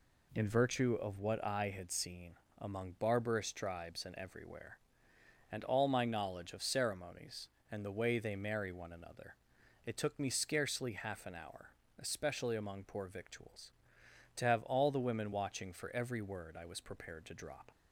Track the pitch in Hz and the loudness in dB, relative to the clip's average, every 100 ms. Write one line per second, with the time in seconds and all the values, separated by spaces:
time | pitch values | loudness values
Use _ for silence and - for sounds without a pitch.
0 | _ _ _ - 107 113 123 - 127 110 | _ _ _ 0 4 6 4 4 4 4
1 | 110 98 101 110 104 101 104 98 90 - | 0 0 0 2 0 0 0 -2 -4 -2
2 | 90 87 87 85 _ - 107 95 92 87 | -2 -6 -12 -16 _ -8 -4 -4 -6 0
3 | 110 120 117 113 - - 104 90 85 - | 4 4 4 2 0 -4 -4 -2 -6 -6
4 | 92 - 92 - 82 82 - - _ _ | -8 -8 -8 -10 -12 -12 -14 -18 _ _
5 | - - - - - 107 - 131 139 127 | -20 -20 -20 -20 -8 -6 2 6 6 6
6 | 120 110 101 90 87 101 - 135 120 92 | 4 2 0 -2 -8 -4 0 4 4 2
7 | 87 - - - - _ _ 107 101 98 | -8 -12 -12 -12 -14 _ _ -4 -2 2
8 | 120 120 107 98 104 107 95 90 85 85 | 4 4 2 -2 0 0 -2 -6 -10 -10
9 | 80 - - - _ _ - _ - - | -12 -14 -16 -18 _ _ -20 _ -6 0
10 | 151 - 139 - - 151 135 - 127 104 | 0 2 0 2 2 2 2 0 -2 -2
11 | 113 98 98 85 76 - - - _ - | -4 -4 -8 -8 -10 -12 -16 -20 _ -8
12 | - - 147 - 123 110 104 98 95 104 | -4 0 0 2 2 2 0 -6 -6 -6
13 | 95 95 - - - - - _ - - | -4 -8 -12 -14 -14 -16 -18 _ -20 -20
14 | - - - - 123 117 - 131 147 135 | -20 -20 -14 2 6 6 4 4 6 4
15 | 123 110 104 101 98 - 95 - - 123 | 2 2 2 0 0 -4 -8 -8 -4 -2
16 | 123 120 98 95 82 87 85 85 - 101 | -2 -2 -2 -6 -8 -10 -8 -10 -8 -10
17 | - 82 87 - 78 67 - _ _ | -8 -10 -10 -10 -10 -12 -16 _ _